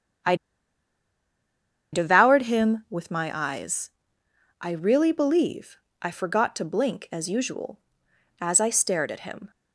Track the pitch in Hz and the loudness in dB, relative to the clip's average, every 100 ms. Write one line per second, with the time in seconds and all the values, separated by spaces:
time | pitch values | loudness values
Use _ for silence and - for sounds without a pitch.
0 | _ _ - 180 _ _ _ _ _ _ | _ _ -2 -2 _ _ _ _ _ _
1 | _ _ _ _ _ _ _ _ _ 175 | _ _ _ _ _ _ _ _ _ -4
2 | 165 180 240 277 233 226 220 220 - 170 | 4 6 8 6 4 2 2 0 -4 -8
3 | - 165 160 156 143 139 87 - - _ | -6 -6 -6 -6 -6 -6 -6 -8 -8 _
4 | _ _ _ _ _ _ 175 165 185 269 | _ _ _ _ _ _ -8 -2 2 4
5 | 320 320 285 339 254 - - - _ _ | 2 2 2 2 0 -4 -16 -20 _ _
6 | 175 - 175 214 - - 165 185 262 - | -10 -6 -2 0 -2 -4 -4 -2 -2 -4
7 | - 170 160 214 254 - - 208 _ _ | -10 -8 -4 -4 -4 -8 -10 -14 _ _
8 | _ _ _ _ 175 180 220 220 - 175 | _ _ _ _ 0 2 2 0 0 -2
9 | 143 - - - 202 _ _ | -2 -6 -12 -14 -16 _ _